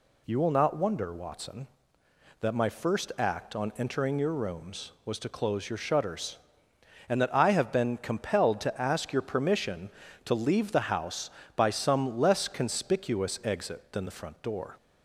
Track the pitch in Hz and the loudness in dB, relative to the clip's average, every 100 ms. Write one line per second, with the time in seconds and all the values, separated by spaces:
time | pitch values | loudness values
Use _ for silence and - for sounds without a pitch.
0 | _ _ - 120 165 139 147 151 196 185 | _ _ -4 0 2 4 4 2 0 0
1 | 90 85 87 73 - 120 135 _ _ _ | -4 -6 -10 -10 -12 -12 -14 _ _ _
2 | _ _ - _ 110 117 113 - 165 196 | _ _ -20 _ -2 2 0 2 0 0
3 | - - 104 85 - 110 107 - 127 - | -2 0 0 0 -6 -4 -4 -2 -4 0
4 | 135 143 143 160 104 85 82 92 - _ | 0 0 0 0 -4 -4 -10 -12 -14 _
5 | - 107 117 - 113 104 - 113 - 151 | -8 -6 -8 -2 0 0 -4 -8 2 2
6 | 107 78 - - _ _ _ _ _ - | 2 -6 -10 -12 _ _ _ _ _ -20
7 | - 123 127 131 170 190 117 123 120 120 | -2 0 2 6 6 6 4 2 2 -2
8 | - 113 - 208 143 104 - - 131 160 | -4 -4 0 4 4 4 -2 -2 -2 -2
9 | - 135 127 - 147 208 - 85 95 - | 0 -2 0 0 2 0 -2 -6 -10 -16
10 | - - - 120 120 202 208 151 113 95 | -20 -18 -2 2 4 2 2 0 2 -2
11 | 82 - - - - - 110 - - 135 | -2 -8 -10 -14 -8 2 4 4 2 2
12 | 131 113 160 190 - - 120 - - 190 | 2 4 4 4 0 -2 -2 -2 -2 -2
13 | - 107 95 - 110 92 - - _ 104 | 0 0 0 -2 -2 -2 -4 -12 _ -6
14 | 90 - 80 80 120 104 - - _ _ | -6 -8 -14 -8 -6 -6 -8 -14 _ _